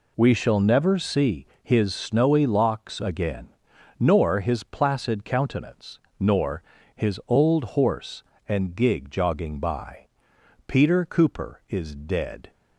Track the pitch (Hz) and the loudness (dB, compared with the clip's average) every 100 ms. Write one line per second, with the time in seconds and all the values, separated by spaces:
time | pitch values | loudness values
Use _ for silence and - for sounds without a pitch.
0 | _ - 120 117 - 104 101 123 175 196 | _ 2 4 4 2 2 4 4 2 -2
1 | - 143 139 76 - _ - 120 101 - | -2 0 0 -2 -10 _ 0 2 2 -4
2 | - 110 131 147 139 104 113 110 - - | -2 0 4 4 2 2 0 -2 -10 -8
3 | 104 87 82 65 - _ _ _ - _ | -6 -2 -4 -6 -14 _ _ _ -20 _
4 | 123 196 90 98 95 120 - - 143 135 | 4 4 4 0 0 -2 -4 -2 0 0
5 | - 107 - 127 139 87 - - - - | -4 -6 -2 -2 -2 -6 -10 -18 -20 -20
6 | _ _ 98 98 71 76 _ _ _ - | _ _ 2 2 0 -6 _ _ _ -4
7 | 110 95 - 123 156 160 117 - 123 69 | -4 -4 0 2 2 0 -2 0 0 -2
8 | - - _ _ - 101 92 87 123 80 | -12 -18 _ _ -4 -2 -2 0 0 0
9 | 67 - 90 76 80 73 82 73 67 - | -6 -2 -2 -2 -6 -4 -4 -6 -10 -18
10 | _ _ _ _ _ _ - 131 147 180 | _ _ _ _ _ _ -2 2 4 2
11 | 175 - 165 - 58 - _ 95 78 71 | 0 2 2 0 -10 -12 _ -6 -6 -10
12 | 76 90 67 53 - _ _ | -4 -4 -4 -10 -20 _ _